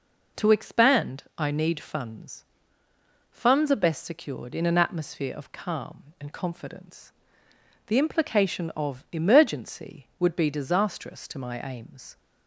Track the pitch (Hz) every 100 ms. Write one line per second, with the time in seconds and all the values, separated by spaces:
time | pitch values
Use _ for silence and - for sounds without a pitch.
0 | _ _ _ - 214 214 - - 240 247
1 | 127 135 _ - 147 147 160 160 - 151
2 | 117 110 131 - _ _ _ _ _ _
3 | _ _ _ - 240 277 302 247 170 156
4 | - 160 - 131 127 156 170 175 175 170
5 | 147 - 135 - - - - 160 120 -
6 | 139 _ 143 - 175 165 - - - -
7 | - _ _ _ _ _ _ _ - 233
8 | 302 - 311 214 196 - 165 - 147 127
9 | _ 165 170 262 277 135 104 - - -
10 | - _ 175 170 156 143 135 180 208 -
11 | - - - 139 123 120 135 123 113 135
12 | - - _ _